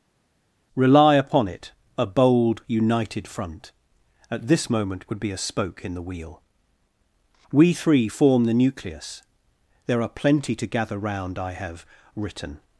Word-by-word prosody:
Rely 145 +3 +7
upon 135 -5 +1
it 85 - -14 0.3
a - - 0
bold 120 +1 +3
united 115 0 -1
front 80 -2 -12 0.6
at 115 - -7
this 165 -6 +1
moment 95 -5 -3
would 115 - -7
be 105 -2 -5
a - - -10
spoke - - -5
in 90 - -8
the 90 - -10
wheel. 85 -2 -13 1.1
We 160 +5 +6
three 145 -7 +2
form 130 +1 +3
the 115 0 0
nucleus; 120 - -2 0.6
there 120 -1 0
are 115 - -3
plenty 140 +1 0
to 115 +1 -7
gather 110 -3 -4
round. 100 -3 -7
I 90 0 -7
have 85 -3 -11 0.3
written 70 +1 -10
115 Hz, 145 wpm, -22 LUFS, 95-130 Hz, 1.1 s, Rely